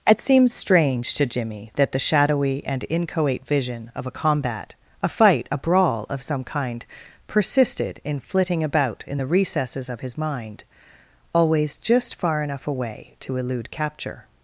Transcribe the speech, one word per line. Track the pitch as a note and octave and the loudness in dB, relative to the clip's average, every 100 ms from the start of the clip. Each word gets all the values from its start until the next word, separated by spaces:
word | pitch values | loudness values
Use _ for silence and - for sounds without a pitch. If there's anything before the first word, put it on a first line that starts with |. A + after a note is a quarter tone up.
| - | 4
It | G#3+ | 2
seemed | - C4 B3+ | 6 6 6
strange | - - F3+ D3 B2+ A#2+ | 2 4 4 4 0 -4
to | - | -2
Jimmy | C3+ B2 A2+ G#2+ A2 | 0 0 -6 -10 -8
that | - C#3 | 0 0
the | C#3 | 0
shadowy | - D3+ D3 D3 C#3 C3+ | 2 2 2 2 0 -2
and | - C3 - | -4 -4 -2
inchoate | E3 E3+ E3+ D3 B2+ | -4 -2 0 0 -2
vision | - D3 B2+ A#2 A2+ | -2 -2 0 -6 -8
of | C3+ B2+ | -8 -8
a | |
combat, | - D#3 D3+ C3+ A2 - - _ _ | -2 0 0 -2 -6 -10 -18 _ _
a | F3 | -6
fight, | - A3 C3+ - | 4 4 4 -2
a | C#3+ | -4
brawl | E3 F#3 E3+ A2+ G#2+ | 2 2 2 0 -4
of | C3+ | -6
some | - C#3 | -4 -4
kind | B2+ D3 B2+ A#2 - - - - - | -4 -4 -4 -6 -12 -20 -20 -20 -2
persisted | G#3+ G3 - B3 - G#2+ - | 0 2 2 2 2 -4 -4
in | - C#3+ | -6 -6
flitting | - F#3+ F3+ E3+ | -2 0 2 0
about | D#3 D#3 C3 - - | 0 0 0 -4 -6
in | C#3 | -4
the | C3 | 0
recesses | F3+ G3 D#3 C3 C#3 B2+ | 2 2 -2 -4 -6 -6
of | A#2+ | -6
his | C3 C3+ | -6 -4
mind, | D#3 C3+ A2 G#2 - _ - - _ _ _ E3+ | -4 -4 -8 -14 -18 _ -20 -20 _ _ _ 2
always | E3 D#3 D3+ - | 4 2 0 -2
just | - B3 - - | 2 2 2 -4
far | F3 D3+ | -2 -2
enough | D3 C#3 - | -4 -4 -4
away | C3 A#2+ G#2+ - _ | -4 -4 -8 -16 _
to | - B2+ | -6 -4
elude | B2 B2+ A2+ | -2 -4 -6
capture. | - D3+ - - B2 - _ | -6 -6 -4 -10 -10 -18 _